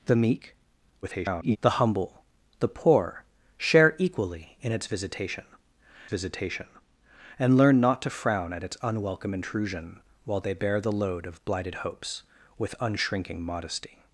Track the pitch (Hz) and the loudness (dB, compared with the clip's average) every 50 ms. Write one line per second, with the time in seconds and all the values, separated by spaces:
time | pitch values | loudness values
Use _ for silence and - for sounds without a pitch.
0 | _ - 123 117 117 110 - - - - _ _ _ _ _ _ _ _ _ _ | _ 4 4 4 4 2 0 0 -4 -20 _ _ _ _ _ _ _ _ _ _
1 | - - - 98 87 95 92 85 - - 107 - - 123 - - 127 113 104 98 | -12 -8 -8 -4 -4 -4 -4 -2 0 -2 -2 2 2 2 4 4 2 2 2 0
2 | 90 - - - _ _ _ _ _ _ _ _ - - - - - 165 156 110 | -4 -6 -8 -20 _ _ _ _ _ _ _ _ -4 -4 -4 2 4 6 6 6
3 | 87 82 - - _ _ _ _ _ _ _ _ - - - 160 160 156 - - | 4 0 -10 -14 _ _ _ _ _ _ _ _ -2 6 8 8 8 8 4 0
4 | 185 180 - - 104 87 87 80 80 - _ _ - 120 113 104 - - 110 90 | -2 -2 0 -2 -4 -4 -6 -12 -14 -20 _ _ -4 -4 -4 -4 -4 -6 -6 -6
5 | 98 92 - - 98 90 - - - _ - _ _ _ _ _ _ _ - - | -6 -8 -6 -8 -6 -6 -8 -10 -12 _ -20 _ _ _ _ _ _ _ -20 -20
6 | - - 107 90 92 87 - - 101 87 - - - _ _ - _ _ _ _ | -8 -6 -6 -4 -4 -6 -6 -6 -6 -6 -6 -10 -12 _ _ -20 _ _ _ _
7 | _ _ - - - - - - 131 123 131 127 135 139 135 127 123 123 131 - | _ _ -20 -20 -20 -20 -4 0 4 6 8 8 8 8 8 6 6 4 2 0
8 | - 135 - - - 120 107 98 87 85 90 85 92 90 - - - 117 110 110 | -4 -8 -8 -2 0 0 0 0 -2 -6 -8 -8 -8 -10 -10 -6 -4 -4 -2 -2
9 | 101 98 92 - - 101 98 95 90 - - 110 107 101 92 85 80 85 95 95 | -2 -4 -6 -4 -6 -6 -4 -4 -6 -4 -4 -4 -4 -2 -6 -8 -10 -12 -18 -20
10 | _ _ _ _ _ - 104 98 - 101 95 92 107 101 101 104 101 113 104 104 | _ _ _ _ _ -4 -4 -4 -2 -4 -4 -2 -2 0 0 0 0 0 0 0
11 | 104 95 90 87 85 90 85 - _ - 98 92 90 92 87 - - 90 - - | -2 -2 -4 -6 -8 -12 -14 -10 _ -4 -4 -4 -4 -6 -8 -6 -8 -8 -8 -8
12 | - - - - - _ _ _ - _ _ - 110 - - - 127 113 104 95 | -12 -12 -12 -12 -16 _ _ _ -20 _ _ -8 -6 -6 -4 -4 -4 -4 -2 -2
13 | - - 107 98 87 - 87 85 85 82 87 85 85 - - - - - _ _ | -2 -2 -2 -4 -6 -6 -8 -8 -6 -6 -6 -8 -8 -8 -10 -10 -10 -14 _ _
14 | _ _ | _ _